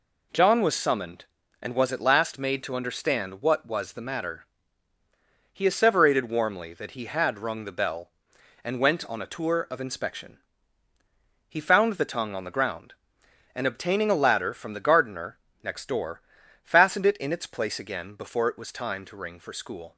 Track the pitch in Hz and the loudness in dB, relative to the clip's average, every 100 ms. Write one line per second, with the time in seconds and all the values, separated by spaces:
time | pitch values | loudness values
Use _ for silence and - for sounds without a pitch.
0 | _ _ _ - 185 233 185 - 151 117 | _ _ _ 4 4 6 2 0 -2 -2
1 | 87 90 - _ _ _ 120 123 131 127 | -4 -12 -20 _ _ _ -4 0 0 0
2 | 123 143 165 - 135 131 127 127 123 - | 4 4 2 -4 -4 -4 -4 -6 -6 -4
3 | 160 127 95 95 147 156 113 107 95 - | -2 -2 -4 -2 0 0 0 -6 -6 -10
4 | 120 131 90 82 _ _ _ _ _ _ | -8 -6 -6 -10 _ _ _ _ _ _
5 | _ _ _ _ _ - 190 - 226 196 | _ _ _ _ _ 0 0 6 4 8
6 | 151 135 120 117 110 95 85 87 107 110 | 6 6 2 0 0 -4 -10 -10 -12 -10
7 | 113 151 156 104 113 110 101 92 95 82 | -6 -2 -2 -2 -6 -4 -6 -2 -2 -2
8 | 87 _ _ _ _ _ 117 123 135 165 | -12 _ _ _ _ _ -8 2 2 2
9 | - 113 95 - 160 170 - 127 131 - | -6 -8 -8 -4 -2 -2 -4 -8 -8 -6
10 | 104 - - - _ _ _ _ _ _ | -6 -8 -16 -20 _ _ _ _ _ _
11 | _ _ _ _ _ 156 147 185 226 196 | _ _ _ _ _ -10 6 6 6 2
12 | 143 123 107 98 90 131 131 82 - - | -2 0 -4 -4 -4 0 0 -2 -14 -20
13 | _ _ _ _ _ - 131 117 175 196 | _ _ _ _ _ -2 -2 -2 -2 0
14 | 214 175 135 107 92 120 110 104 113 165 | 2 4 4 4 0 -6 -10 -4 4 4
15 | 120 90 87 _ _ _ 104 - - 123 | 4 -6 -10 _ _ _ -10 -10 -4 -4
16 | 80 85 _ _ _ _ _ 165 185 202 | -4 -8 _ _ _ _ _ 4 6 4
17 | 190 - 139 165 - - 107 - 101 92 | 0 0 -4 -6 -6 -4 -4 -4 -8 -8
18 | 90 104 107 120 117 - 113 - 120 98 | -10 -14 -4 0 0 -2 -14 -8 -6 -6
19 | 95 101 87 87 - - - 98 82 | -8 -10 -12 -10 -12 -12 -10 -10 -10